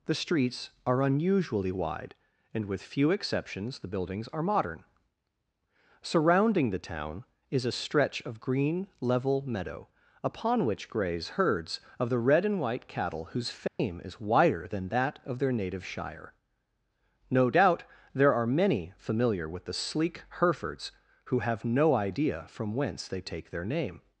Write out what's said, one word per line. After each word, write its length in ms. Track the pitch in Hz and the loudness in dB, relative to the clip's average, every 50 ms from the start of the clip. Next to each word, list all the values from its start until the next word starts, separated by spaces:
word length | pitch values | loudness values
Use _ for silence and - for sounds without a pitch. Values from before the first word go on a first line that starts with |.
| _ | _
The 100 | - 156 | -2 -2
streets 560 | - - - 180 151 123 123 - - - - _ _ _ | -2 0 0 2 2 2 2 0 -6 -12 -14 _ _ _
are 180 | 131 123 127 139 | 2 2 4 4
unusually 680 | 139 135 143 160 185 196 196 165 - 120 101 92 92 | 4 2 4 4 4 4 4 2 2 0 0 0 0
wide 440 | 92 92 85 78 78 - - - - _ _ _ _ _ _ _ - | 0 0 -2 -2 -4 -6 -8 -12 -16 _ _ _ _ _ _ _ -4
and 120 | 113 107 | -4 -2
with 160 | 98 98 92 | -2 -4 -6
few 300 | - - - 139 139 151 | -6 -6 0 2 2 2
exceptions 680 | 185 202 - - - 92 - - - 95 98 120 131 - | 2 0 -2 -2 -2 -4 -4 -4 -8 -6 -6 -6 -8 -8
the 80 | - | -10
buildings 400 | 92 98 95 90 85 92 104 113 - | -6 -4 -4 -4 -4 -4 -6 -6 -6
are 140 | - 160 156 | -6 -4 -2
modern. 400 | 190 208 190 147 87 80 73 - _ _ _ _ _ _ _ _ _ _ _ _ _ _ _ _ _ _ _ _ _ _ _ | 0 0 0 0 -2 -6 -10 -14 _ _ _ _ _ _ _ _ _ _ _ _ _ _ _ _ _ _ _ _ _ _ _
Surrounding 720 | - - - 170 151 165 175 190 214 233 208 185 139 113 | -8 2 2 4 6 6 6 6 4 4 4 2 2 2
the 80 | 95 90 | 0 -2
town 440 | - - 87 78 76 78 78 92 - _ _ _ _ _ | -4 -6 -8 -6 -6 -6 -8 -10 -12 _ _ _ _ _
is 160 | - 131 123 | -2 0 0
a 60 | 120 | 0
stretch 500 | - - - - - 151 135 - - - - | -4 -4 -6 0 2 2 2 2 -2 -8 -8
of 180 | 143 113 110 | -10 -12 -6
green, 460 | - 139 127 135 139 147 165 180 196 _ _ _ | -4 -2 0 2 2 0 0 -2 -6 _ _ _
level 420 | 123 120 123 127 123 135 139 135 139 | 0 0 2 2 2 0 -2 -2 -2
meadow, 420 | 139 117 98 87 76 - 50 52 _ _ _ _ _ _ _ - | -4 -4 -4 -4 -6 -8 -10 -14 _ _ _ _ _ _ _ -6
upon 420 | - - - - 220 247 233 170 | -6 -6 -2 -2 0 2 2 2
which 240 | 113 98 - - - | 0 0 -2 -6 -4
graze 400 | - 117 98 87 85 85 82 - | -2 -2 0 0 -2 -4 -6 -6
herds 500 | - - 190 156 107 85 82 - - - - - - - | 0 0 2 2 2 0 -2 -8 -12 -12 -12 -20 -4 -4
of 100 | 127 117 | -2 0
the 80 | 127 | 0
red 280 | 120 117 131 143 170 185 | 2 4 4 4 4 4
and 140 | 208 208 185 | 2 -2 0
white 280 | 143 117 120 131 - | -2 -2 -2 -4 -8
cattle 380 | - - - 98 87 85 80 82 | -8 -4 -4 -4 -2 -4 -6 -8
whose 260 | - - 123 120 - | -4 -6 -6 -6 -6
fame 500 | - - - - _ - 156 101 85 85 - | -10 -8 -8 -8 _ -2 -4 -4 -4 -8 -10
is 180 | 95 - - | -12 -12 -8
wider 460 | 113 101 110 139 170 165 104 85 80 | -2 2 4 6 6 4 2 -2 -6
than 220 | 95 - 98 92 92 | -6 -6 -4 -4 -2
that 300 | 110 123 127 147 - - _ | 0 0 0 -2 -4 -8 _
of 160 | - 127 127 | -8 -4 -2
their 120 | 143 131 | 0 0
native 340 | 127 113 95 92 92 92 90 | 0 0 -2 -2 -4 -6 -8
shire. 480 | - - 92 82 80 80 80 82 - _ _ _ _ _ _ _ _ _ _ _ _ _ _ _ _ _ _ _ _ | -8 -8 -8 -8 -8 -10 -12 -16 -18 _ _ _ _ _ _ _ _ _ _ _ _ _ _ _ _ _ _ _ _
No 200 | 131 131 127 123 | 4 4 4 6
doubt 340 | - 165 196 190 170 170 - _ - - - - _ | 6 6 6 6 4 2 -4 _ -20 -20 -20 -8 _
there 200 | 131 139 143 120 | 4 6 6 6
are 140 | 117 117 | 4 2
many 460 | 117 127 156 190 208 143 95 82 87 - | 2 2 4 4 4 2 0 -2 -6 -14
familiar 500 | _ - - 113 110 123 120 104 90 80 | _ -4 -2 0 2 4 2 2 0 -2
with 180 | 78 85 90 - | -4 -6 -8 -6
the 80 | - - | -6 -6
sleek 500 | - - - - 151 160 175 - - - - - - | -6 -6 -4 -2 0 0 0 -2 -8 -18 -16 0 2
Herefords 520 | 175 180 160 - - 76 73 - - - _ _ _ _ _ _ _ | 2 2 2 0 -4 -8 -8 -8 -12 -14 _ _ _ _ _ _ _
who 140 | - 131 120 | -2 -2 0
have 240 | 101 117 117 107 - | 0 0 -2 -2 -2
no 300 | 117 117 131 151 165 135 | 0 2 4 4 4 4
idea 540 | 110 101 101 90 - 156 131 80 80 - - | 2 2 0 -2 0 -2 -2 -2 -4 -8 -12
from 260 | - - 117 104 107 | -8 -6 -6 -4 -2
whence 320 | 127 143 110 - - - | -2 -2 -2 -4 -8 -8
they 140 | - 95 92 | -8 -8 -8
take 300 | - - - 82 - - | -6 -6 -8 -10 -8 -8
their 140 | - 85 87 | -8 -6 -4
name. 360 | 101 139 170 147 95 82 - _ _ _ _ | -4 -4 -4 -4 -6 -8 -12 _ _ _ _